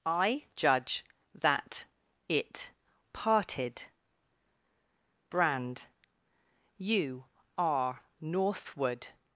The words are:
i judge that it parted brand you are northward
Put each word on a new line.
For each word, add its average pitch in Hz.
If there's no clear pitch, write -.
i 190
judge 131
that -
it -
parted 190
brand 135
you 160
are 135
northward 156